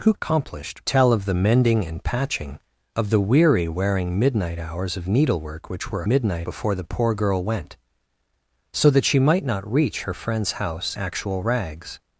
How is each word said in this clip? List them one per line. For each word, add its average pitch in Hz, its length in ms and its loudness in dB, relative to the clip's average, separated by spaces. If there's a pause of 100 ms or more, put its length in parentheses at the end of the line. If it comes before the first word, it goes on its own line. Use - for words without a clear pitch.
Who 220 100 4
accomplished - 720 -4
tell 131 300 4
of 101 100 0
the 98 100 0
mending 110 520 4
and 82 180 -8
patching, 120 560 -4 (340)
of 110 160 -2
the 107 120 4
weary 110 480 4
wearing 92 500 0
midnight 98 400 0
hours 85 380 -6
of 87 100 -6
needlework 92 640 0
which - 220 -6
were 87 160 -4
midnight 98 400 0
before 98 320 -2
the 90 100 -4
poor 117 280 -2
girl 98 320 0
went, 110 320 -4 (960)
so - 160 4
that 135 160 4
she - 140 2
might 151 260 2
not 101 260 -4
reach 135 340 -2
her 92 100 -6
friend's 110 380 -4
house 85 440 -6
actual 95 480 -6
rags? 90 580 -4 (220)